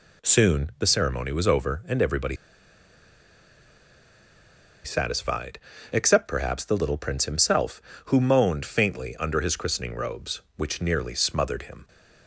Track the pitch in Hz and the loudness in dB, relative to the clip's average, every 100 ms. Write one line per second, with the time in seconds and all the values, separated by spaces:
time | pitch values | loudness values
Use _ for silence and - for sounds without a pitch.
0 | _ - - - 104 71 73 - 101 - | _ -6 2 4 4 2 -2 -2 0 2
1 | 73 62 64 76 98 71 67 73 - 127 | 0 -2 -4 0 2 2 2 -6 -4 0
2 | 82 69 65 - - _ - _ _ - | 0 0 -4 -8 -12 _ -20 _ _ -20
3 | - _ _ _ _ - - _ _ - | -20 _ _ _ _ -20 -20 _ _ -20
4 | _ - _ - - - - - - - | _ -20 _ -20 -20 -20 -20 -18 -6 -4
5 | 62 60 - 58 62 - - - - 113 | -2 -4 -4 -6 -8 -16 -20 -20 -4 0
6 | - 202 - 67 65 65 - 104 76 71 | 4 4 4 -4 -2 -4 -2 0 0 -2
7 | - 67 - 76 - 190 60 - - - | -4 -4 -2 0 2 2 0 -6 -20 -20
8 | - 135 127 135 101 76 76 - 104 62 | 2 2 6 6 6 2 -2 0 0 0
9 | 62 58 78 76 82 - 90 - 64 58 | -10 -4 0 0 0 -2 -4 -4 -6 -6
10 | 58 55 - - _ - 78 - 85 80 | -6 -6 -8 -10 _ -6 -6 -2 0 0
11 | 60 60 - 76 71 62 - - - _ | -2 -2 -2 0 -2 -2 -8 -16 -20 _
12 | _ _ | _ _